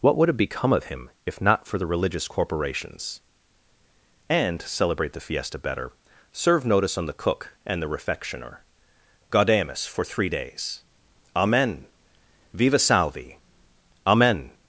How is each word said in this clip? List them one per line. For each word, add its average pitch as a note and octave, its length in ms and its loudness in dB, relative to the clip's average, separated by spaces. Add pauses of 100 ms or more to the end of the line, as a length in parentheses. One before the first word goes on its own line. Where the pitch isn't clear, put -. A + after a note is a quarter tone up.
"What C#3 160 4
would D#3+ 100 4
have D#3 100 0
become G#2+ 360 0
of F2 120 0
him B1+ 240 -12 (160)
if - 140 -6
not G#2 260 2
for - 120 -6
the F2+ 80 -2
religious E2+ 420 -2
corporations?" - 960 -4 (1080)
"And A2+ 320 0
to - 80 -12
celebrate E2+ 440 0
the D#2+ 80 -12
fiesta - 380 -6
better, C2 340 -8 (400)
serve E3 340 0
notice G2 320 2
on E2+ 80 -4
the D2+ 80 -8
cook - 380 -4 (140)
and F2+ 160 -4
the D#2 60 -4
refectioner. C#2 720 -8 (720)
Gaudeamus G2+ 560 2
for - 180 -6
three G2 240 -2
days!" C#2 520 -8 (560)
"Amen!" G#2 500 2 (680)
"Viva C3 240 4
Salvi!" D#2 600 0 (680)
"Amen!" A2 460 4 (160)